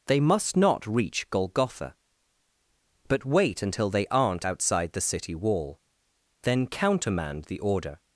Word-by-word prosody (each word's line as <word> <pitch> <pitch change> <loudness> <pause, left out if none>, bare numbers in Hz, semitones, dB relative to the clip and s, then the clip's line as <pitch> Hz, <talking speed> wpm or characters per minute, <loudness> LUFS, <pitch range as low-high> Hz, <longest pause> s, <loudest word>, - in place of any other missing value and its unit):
They 135 +1 +4
must 185 +7 +3
not 195 +1 +4
reach 110 -3 -1
Golgotha. 95 - -2 1.1
But 135 0 0
wait 180 +7 +2
until 100 +1 -1
they 100 0 0
aren't 95 -9 +1
outside 95 -1 0
the - - -5
city 85 - -1
wall. 80 -5 -3 0.6
Then 125 +1 +1
countermand 95 - -1
the 95 +2 -8
order. 95 -8 -3
105 Hz, 130 wpm, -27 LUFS, 90-135 Hz, 1.1 s, They